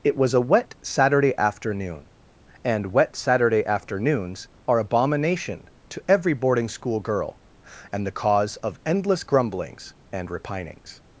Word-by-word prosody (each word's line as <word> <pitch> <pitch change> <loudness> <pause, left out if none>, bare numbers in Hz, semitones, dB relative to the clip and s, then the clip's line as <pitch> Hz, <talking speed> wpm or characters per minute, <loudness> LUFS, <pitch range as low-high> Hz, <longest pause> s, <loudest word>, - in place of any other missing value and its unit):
It 145 - +2
was 130 -1 +2
a 125 - +6
wet 175 - +3
Saturday 140 -1 +3
afternoon, 100 -7 -3 0.5
and 105 -6 -1
wet - - +3
Saturday 120 -4 +3
afternoons 100 -1 -2 0.2
are 120 -2 +4
abomination 130 - 0 0.3
to - - -10
every 185 -3 +4
boarding 125 -3 +1
school 110 0 -4
girl, 100 - -4 0.5
and 100 0 -4
the - - -4
cause 105 0 +1
of - - -7
endless 190 +2 0
grumblings 120 -9 -1 0.2
and 90 -2 -7
repinings. 90 -1 -10
115 Hz, 135 wpm, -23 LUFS, 100-140 Hz, 0.5 s, a